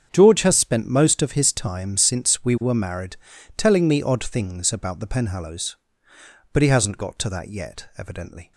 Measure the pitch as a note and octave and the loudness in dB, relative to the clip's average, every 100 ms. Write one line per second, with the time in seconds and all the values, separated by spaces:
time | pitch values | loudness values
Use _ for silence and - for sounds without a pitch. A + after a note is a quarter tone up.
0 | _ - G#3 G3+ C#3+ - - A#2 - B2+ | _ 8 8 8 2 2 0 -2 0 2
1 | D#3 - C#3+ C#3+ C3+ - G2 F2+ F#2+ G2 | 4 2 -2 0 -2 -2 -8 -8 -6 -2
2 | - B2 - - B2 A#2+ B2 A#2 F#2 F2+ | 0 0 -2 -2 0 0 0 0 -2 -6
3 | F#2 - - - - - A3 F#3+ E3 D3 | -10 -14 -20 -20 -18 0 2 4 4 2
4 | C3+ B2 - B2 F#2+ F2+ F2+ G#2 F#2+ F2 | 0 -2 -2 -4 -4 -4 -4 -4 -8 -10
5 | A2 C3 A2+ F#2 D#2+ E2 - - _ _ | -6 -4 -4 -6 -10 -10 -12 -12 _ _
6 | _ - - _ _ - C#3+ C3 G2+ - | _ -20 -20 _ _ 2 4 4 2 -4
7 | F#2+ - G#2 F#2 - G#2 D2 - - - | -10 -8 -8 -8 -10 -12 -12 -14 -20 -16
8 | F#2+ F2+ E2+ E2 - | -14 -12 -14 -16 -20